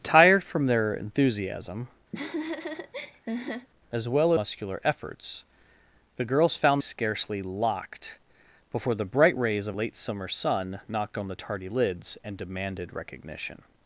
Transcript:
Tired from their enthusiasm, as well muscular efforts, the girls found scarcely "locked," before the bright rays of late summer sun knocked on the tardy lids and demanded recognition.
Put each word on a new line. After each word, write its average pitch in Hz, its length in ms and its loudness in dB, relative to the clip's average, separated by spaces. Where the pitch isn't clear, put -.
Tired 180 400 8
from 147 220 0
their 113 300 2
enthusiasm, 104 920 0
as 117 160 -2
well 151 260 4
muscular 101 500 -4
efforts, - 600 -4
the 127 60 -2
girls 143 320 2
found 143 260 4
scarcely 107 600 -2
"locked," 98 720 -4
before 120 220 -2
the 101 100 -2
bright 131 340 4
rays 107 300 0
of 101 100 -6
late 110 200 -4
summer 98 320 -4
sun 98 580 -2
knocked 107 300 -4
on 101 120 -4
the 92 60 -6
tardy 92 360 -8
lids 98 520 -2
and 104 140 -8
demanded 92 560 -6
recognition. - 680 -12